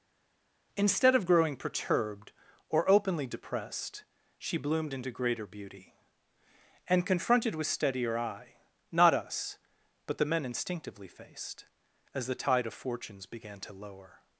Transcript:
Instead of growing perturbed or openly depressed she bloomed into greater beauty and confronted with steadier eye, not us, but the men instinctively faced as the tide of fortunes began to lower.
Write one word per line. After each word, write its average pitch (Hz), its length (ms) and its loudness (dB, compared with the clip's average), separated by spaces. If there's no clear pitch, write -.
Instead 208 380 4
of 202 120 2
growing 160 300 6
perturbed 107 760 -2
or 170 200 2
openly 190 380 4
depressed - 800 -6
she - 180 -4
bloomed 147 380 -2
into 131 160 -4
greater 117 360 0
beauty 98 480 -12
and 180 180 4
confronted 220 480 2
with 156 120 -2
steadier 123 520 0
eye, 113 360 -6
not 170 240 6
us, - 440 -6
but 151 120 -4
the 151 60 2
men 156 200 0
instinctively 123 600 -6
faced - 600 -14
as 127 120 -2
the 127 80 0
tide 127 320 2
of 107 80 -6
fortunes 120 520 -8
began 104 340 -12
to - 120 -12
lower. 98 480 -14